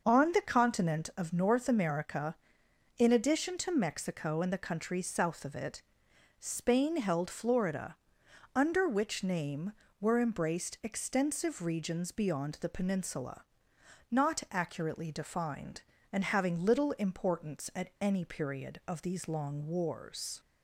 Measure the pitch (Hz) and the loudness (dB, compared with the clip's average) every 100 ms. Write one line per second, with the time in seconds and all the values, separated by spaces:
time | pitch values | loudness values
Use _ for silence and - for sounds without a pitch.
0 | 220 247 320 370 - 247 240 240 170 156 | 8 6 6 4 2 4 4 2 0 0
1 | 160 - 165 175 190 247 247 226 165 147 | -4 -6 -2 2 4 4 4 2 2 -2
2 | 151 139 151 - _ _ _ _ _ - | -4 -4 -4 -8 _ _ _ _ _ 2
3 | 233 240 254 311 - 359 - 330 170 - | 6 6 4 2 0 -4 0 2 2 -2
4 | - - 160 156 185 185 - 160 - 180 | -8 -4 -2 0 0 -2 -4 -6 -2 -4
5 | 180 - 175 - 175 147 143 - _ _ | -2 0 0 0 -10 -8 -8 -10 _ _
6 | _ _ _ _ - - - 254 294 330 | _ _ _ _ -10 -2 2 4 4 0
7 | 202 170 180 - 226 247 185 139 - - | 2 2 0 -4 2 2 2 -2 -8 -12
8 | _ _ _ - - 254 302 370 370 202 | _ _ _ -20 -4 2 4 4 2 2
9 | 220 - 185 175 143 143 180 - _ _ | 0 -2 -2 -2 -2 -4 -6 -10 _ _
10 | 208 240 240 196 160 170 - - 226 - | 2 2 2 2 0 0 -4 -8 -8 -8
11 | - 254 294 - 339 - 170 165 156 170 | -2 2 2 0 -4 -2 -2 -2 -2 -4
12 | 175 - 196 143 147 - - - 185 190 | -4 -2 0 0 -4 -4 -6 -2 0 0
13 | 175 151 123 - _ _ _ _ - - | -2 -6 -8 -12 _ _ _ _ -20 -20
14 | _ 240 294 311 - 190 170 - 160 - | _ 2 2 0 -4 -4 -4 -2 -4 -4
15 | 160 151 - 180 160 - - - _ _ | -6 -6 -4 -4 -4 -6 -10 -14 _ _
16 | _ 196 190 208 185 170 185 240 294 - | _ -2 2 2 2 2 4 4 4 0
17 | 202 - 190 170 151 139 - 190 185 _ | -2 0 0 0 -4 -10 -8 -8 -8 _
18 | 202 190 165 - 143 135 131 156 - 165 | 0 0 -2 -4 -4 -4 -8 -12 -8 -6
19 | 180 180 - 156 143 147 151 175 165 - | -4 -6 -4 -4 -4 -6 -4 -2 -2 -4
20 | - - - - _ _ | -10 -10 -8 -10 _ _